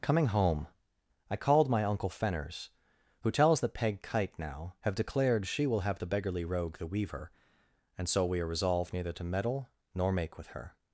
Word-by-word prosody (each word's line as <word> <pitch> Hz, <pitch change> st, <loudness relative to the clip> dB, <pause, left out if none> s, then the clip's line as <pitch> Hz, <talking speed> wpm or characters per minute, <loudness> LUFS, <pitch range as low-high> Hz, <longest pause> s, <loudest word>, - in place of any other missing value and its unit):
Coming 155 Hz, +1 st, +4 dB
home 95 Hz, -8 st, +2 dB, 0.6 s
I -, -, -1 dB
called 145 Hz, 0 st, +5 dB
my 115 Hz, -3 st, +3 dB
uncle 100 Hz, -2 st, -1 dB
Fenner's, 90 Hz, -7 st, -4 dB, 0.5 s
who -, -, +1 dB
tells 150 Hz, +4 st, +6 dB
that 120 Hz, -, -1 dB
Peg 105 Hz, -4 st, -1 dB
Kite 100 Hz, -7 st, -2 dB
now 80 Hz, +3 st, -8 dB
have 105 Hz, -3 st, -1 dB
declared 115 Hz, -1 st, +2 dB
she 145 Hz, +9 st, 0 dB
will 110 Hz, -5 st, +1 dB
have 100 Hz, -1 st, -2 dB
the -, -, -4 dB
beggarly 95 Hz, -2 st, -2 dB
rogue 85 Hz, -1 st, -3 dB
the 80 Hz, -, -7 dB
weaver, 100 Hz, +2 st, -5 dB, 0.7 s
and 90 Hz, -, -4 dB
so 95 Hz, +1 st, +3 dB
we 90 Hz, 0 st, 0 dB
are 85 Hz, -, -2 dB
resolved 90 Hz, +1 st, 0 dB
neither 90 Hz, -1 st, -3 dB
to 85 Hz, -, -9 dB
meddle 115 Hz, +9 st, -2 dB, 0.3 s
nor 95 Hz, 0 st, +1 dB
make 85 Hz, -4 st, -3 dB
with -, -, -13 dB
her. -, -, -13 dB
95 Hz, 190 wpm, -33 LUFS, 90-110 Hz, 0.7 s, tells